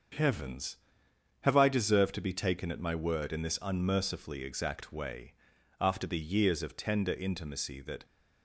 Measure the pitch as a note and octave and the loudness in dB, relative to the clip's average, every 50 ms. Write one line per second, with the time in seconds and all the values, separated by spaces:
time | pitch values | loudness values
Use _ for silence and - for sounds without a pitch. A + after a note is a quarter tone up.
0 | _ _ - - D#3 D3 A2 D#2+ C#2+ C2 B1 C2 - - - _ _ _ _ _ | _ _ -2 2 2 2 2 0 -6 -6 -6 -6 -8 -10 -10 _ _ _ _ _
1 | _ _ _ _ _ _ _ _ - C3+ C3 C#3+ C#3 C#3 C3 B2+ G#2+ G#2+ G#2+ G2+ | _ _ _ _ _ _ _ _ 0 4 6 8 6 6 4 2 4 6 6 6
2 | G2 F#2+ - - F2+ G2 F#2 - - F#2+ F#2 - - E2+ D#2+ - E2+ E2+ E2 E2 | 6 4 2 -4 -4 -2 -4 0 0 0 0 0 -2 -4 -4 -2 -2 -2 -2 0
3 | D#2+ E2+ E2 D#2 D2+ D2 D#2+ D#2+ D#2+ E2 - - - G2 F#2+ F2+ F2+ F#2 G2 G2 | 0 0 0 0 -2 -2 -2 -2 -2 -2 -4 -4 -2 -2 0 0 2 2 2 2
4 | F#2 - - D#2 - - D2 C2+ C2 C2+ C2 - E2+ D2+ C#2 - - - D#2 D2+ | 0 -2 -6 -6 -8 -8 -8 -6 -6 -6 -6 -4 -4 -4 -4 -6 -10 -10 -8 -6
5 | D2 C2 A#1+ A#1+ A#1+ - _ _ _ _ _ _ _ _ _ _ F2+ F#2+ F#2 - | -6 -6 -8 -10 -14 -16 _ _ _ _ _ _ _ _ _ _ 0 0 0 0
6 | - E2+ F#2 E2 D#2 D#2 F#2 G#2+ G#2 F#2+ E2+ D#2 E2 D2 - - - A2 G#2+ G#2 | -4 -4 -4 -4 -4 0 2 4 4 4 2 2 -2 -6 -8 -6 -4 -2 0 0
7 | G2 F2+ E2 C2+ F2+ F#2+ F2+ - E2+ D2 C#2+ - - - C2+ C2+ C2 - C#2+ C#2 | 0 0 -2 -2 -2 -4 -4 -4 -6 -8 -6 -6 -6 -6 -8 -10 -8 -10 -10 -10
8 | - _ _ _ _ _ _ _ | -12 _ _ _ _ _ _ _